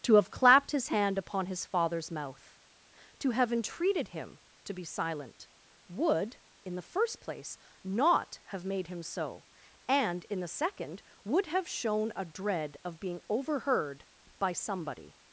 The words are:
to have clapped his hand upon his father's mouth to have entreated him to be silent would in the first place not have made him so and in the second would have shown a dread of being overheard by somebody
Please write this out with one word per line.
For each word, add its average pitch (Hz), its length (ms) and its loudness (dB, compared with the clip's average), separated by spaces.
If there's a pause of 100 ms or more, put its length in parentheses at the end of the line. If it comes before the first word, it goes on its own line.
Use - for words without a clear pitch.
to 226 120 8
have 208 160 8
clapped 254 400 6
his 277 160 -2
hand 202 320 2
upon 190 260 -2
his 185 220 -8
father's 170 420 0
mouth 147 480 -8 (640)
to 269 120 2
have 233 220 4
entreated 330 560 0
him 123 300 -8 (240)
to - 100 -8
be 180 100 -6
silent 160 640 -6 (400)
would 214 500 0 (260)
in 185 100 -6
the 180 80 -4
first - 400 -2
place - 340 -10 (280)
not 220 600 2
have 180 200 -8
made 190 220 -2
him 170 160 -8
so 139 420 -6 (420)
and 208 380 0
in 190 140 -4
the 180 80 -4
second 185 560 -6 (220)
would 311 220 2
have 339 200 -2
shown 214 480 -2
a 185 100 -4
dread 170 600 -2
of 170 160 -6
being 175 180 -4 (100)
overheard 233 760 -2 (340)
by 185 140 0
somebody 156 640 -6 (160)